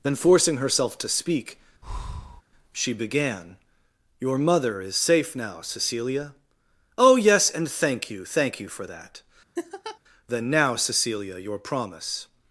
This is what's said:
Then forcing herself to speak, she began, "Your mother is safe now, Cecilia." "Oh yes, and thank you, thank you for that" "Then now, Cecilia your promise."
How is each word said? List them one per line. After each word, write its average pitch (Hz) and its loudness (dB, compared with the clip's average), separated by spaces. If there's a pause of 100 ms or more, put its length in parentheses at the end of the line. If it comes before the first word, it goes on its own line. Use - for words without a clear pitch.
Then 139 0
forcing 165 6
herself 127 0
to 107 -6
speak, - -4 (1120)
she - -4
began, 107 -4 (640)
"Your 131 -2
mother 135 2
is 95 -10
safe 165 2
now, 104 -10
Cecilia." 131 -6 (640)
"Oh 262 10
yes, 208 6
and 165 -4
thank 131 0
you, 95 -12
thank 139 0
you 98 -10
for 98 -10
that" 85 -16 (1080)
"Then 117 -4
now, 143 2
Cecilia 104 -4
your 101 -8
promise." 101 -8 (240)